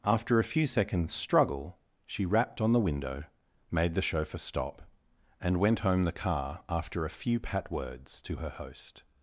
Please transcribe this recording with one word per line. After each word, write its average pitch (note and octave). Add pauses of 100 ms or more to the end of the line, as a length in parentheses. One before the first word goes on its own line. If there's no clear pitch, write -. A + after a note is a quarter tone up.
After A2+
a A2+
few D#3
seconds' F#2+
struggle, F2 (300)
she -
rapped G#2+
on A2
the A#2+
window, C#2+ (440)
made E2
the F#2+
chauffeur D#2+
stop, - (580)
and F2+
went G#2+
home F#2
the E2+
car D2+
after E2
a D#2
few A#2+
pat -
words C2
to D#2+
her D#2
host. - (200)